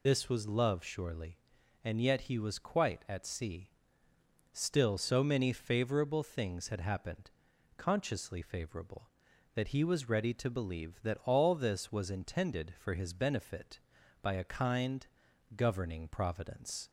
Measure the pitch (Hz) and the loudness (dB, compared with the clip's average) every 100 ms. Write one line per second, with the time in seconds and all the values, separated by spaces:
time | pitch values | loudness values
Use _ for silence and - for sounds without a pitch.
0 | 139 135 - 123 107 104 117 90 - - | 4 2 2 -2 0 4 4 2 -4 -6
1 | 87 82 82 - _ _ _ _ 113 110 | -6 -6 -8 -12 _ _ _ _ -4 2
2 | 123 135 - 120 107 - - 170 147 76 | 2 2 0 -2 -2 -4 -2 2 2 0
3 | - 95 - - 117 87 92 _ _ _ | -8 -8 -8 -6 -6 -6 -12 _ _ _
4 | _ _ _ _ _ - - 147 120 98 | _ _ _ _ _ -6 0 4 4 2
5 | - 127 143 139 127 117 - 123 123 143 | 2 4 4 4 2 0 0 0 2 2
6 | 143 156 147 - 98 87 - 104 87 98 | 2 0 -2 -4 -4 -4 -6 -4 -2 -2
7 | - 85 - _ _ _ _ - - 202 | -4 -10 -14 _ _ _ _ -6 0 0
8 | - 101 - 90 - 90 80 - 90 - | 0 -6 -4 -8 -6 -6 -6 -8 -10 -14
9 | - _ _ _ _ - 104 139 165 175 | -16 _ _ _ _ -4 0 2 4 2
10 | 120 110 117 117 131 123 101 85 80 - | 2 2 2 0 -2 -2 -4 -4 -6 -4
11 | 110 104 - 131 165 170 120 98 - 107 | -2 -2 4 6 6 4 2 0 -2 -4
12 | 95 95 - - 185 95 82 - - 90 | -2 -4 -4 -2 -2 -2 -6 -8 -4 -2
13 | 90 90 131 139 - 85 - - _ _ | -4 0 0 0 -4 -10 -10 -20 _ _
14 | - _ 101 95 87 - 127 123 127 135 | -20 _ -2 -2 -4 0 2 2 0 -4
15 | - _ _ _ _ 104 120 95 87 80 | -8 _ _ _ _ 2 2 2 -4 -4
16 | 80 - 90 87 - - - - - | -8 -2 -2 -2 -8 -10 -10 -10 -8